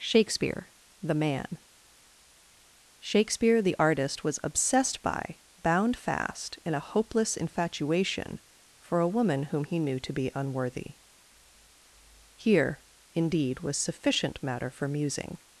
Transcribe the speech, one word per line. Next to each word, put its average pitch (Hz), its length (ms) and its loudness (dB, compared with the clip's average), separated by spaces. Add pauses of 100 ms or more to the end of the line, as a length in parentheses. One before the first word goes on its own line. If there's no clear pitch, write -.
Shakespeare - 680 2 (320)
the 160 100 0
man 151 460 0 (1400)
Shakespeare 226 600 4
the 185 160 2
artist 156 460 2
was 151 200 -2
obsessed - 600 0
by - 340 -4 (240)
bound 196 340 2
fast - 720 -6
in 160 80 -2
a 139 60 0
hopeless - 580 0
infatuation 170 1040 -2 (380)
for - 200 0
a 170 80 4
woman 180 360 2
whom 147 200 -2
he 170 140 -4
knew 139 220 0
to - 120 -8
be 135 220 -2
unworthy. 131 600 -6 (1400)
Here, 143 460 4 (320)
indeed, 160 460 0
was 143 180 -4
sufficient - 640 -2
matter 127 300 -6
for - 160 -6
musing. 147 500 -4 (240)